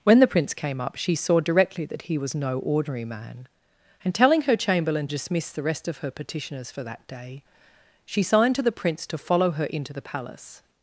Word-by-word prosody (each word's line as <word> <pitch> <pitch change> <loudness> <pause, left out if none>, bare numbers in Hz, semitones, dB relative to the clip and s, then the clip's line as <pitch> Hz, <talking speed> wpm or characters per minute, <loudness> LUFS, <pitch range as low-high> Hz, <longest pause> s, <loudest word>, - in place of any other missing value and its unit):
When 215 +3 +9
the 260 - +9
prince 175 - +1
came 135 -3 -5
up - - -5
she 175 -3 0
saw 170 +2 +3
directly 170 +1 +2
that - - -10
he 160 -2 -2
was 140 -3 -4
no 130 -4 -2
ordinary 145 -5 -2
man, 115 +3 -12 0.6
and 185 -1 -2
telling 290 +7 +6
her 260 -5 +4
chamberlain 160 -9 0
dismiss 145 +4 -4
the 150 - -7
rest 160 +2 -3
of 160 - -5
her 140 - -6
petitioners 140 -3 -8
for 140 - -9
that 115 -1 -12
day, 130 +2 -13 0.6
she 200 - 0
signed 220 +7 +5
to 275 - 0
the 235 -2 +2
prince 170 -6 -3
to 160 - -6
follow 180 +3 +2
her 155 0 -2
into 145 -2 -6
the 140 - -8
palace. - - -11
155 Hz, 210 wpm, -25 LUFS, 140-185 Hz, 0.6 s, When